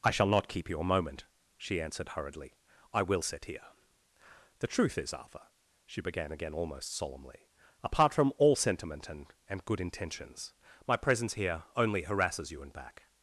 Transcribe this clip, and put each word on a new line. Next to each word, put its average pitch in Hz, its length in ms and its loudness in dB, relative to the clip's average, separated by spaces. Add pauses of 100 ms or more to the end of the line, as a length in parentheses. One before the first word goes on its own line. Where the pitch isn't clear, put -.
'I 113 80 4
shall 101 160 4
not 101 200 6
keep - 220 -6
you 80 100 -4
a 90 140 2
moment,' 78 320 0 (320)
she 85 240 -2
answered 78 280 -6
hurriedly; 71 460 -8 (360)
'I 104 120 2
will 92 180 2
sit - 280 -6
here. - 180 -10 (960)
The - 80 -2
truth - 280 2
is, - 160 -4
Arthur,' - 360 -14 (360)
she - 160 -8
began 85 300 -4
again 78 240 -6
almost 78 400 -6
solemnly, 69 540 -10 (340)
'apart - 320 4
from 139 220 4
all 143 180 8
sentiment 85 540 -2
and, 73 180 -10 (220)
and 98 160 -6
good 101 160 -2
intentions, - 720 -8 (320)
my 120 80 4
presence 120 380 2
here 87 320 -2 (100)
only 107 280 2
harasses 87 500 0
you 71 100 -12
and 71 100 -14
back. - 340 -14 (160)